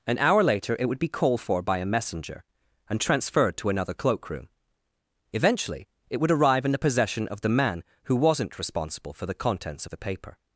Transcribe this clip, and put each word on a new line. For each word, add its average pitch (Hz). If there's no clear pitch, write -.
An 120
hour 185
later 117
it 127
would 127
be 175
called 127
for 90
by 92
a 92
messenger 101
and 110
transferred 131
to -
another 95
cloakroom. 82
Eventually 120
it 123
would 160
arrive 135
in 139
the 139
possession 120
of 101
the 107
man 113
who 127
wasn't 139
responsible 78
for -
the 92
contents 90
of -
the -
paper. -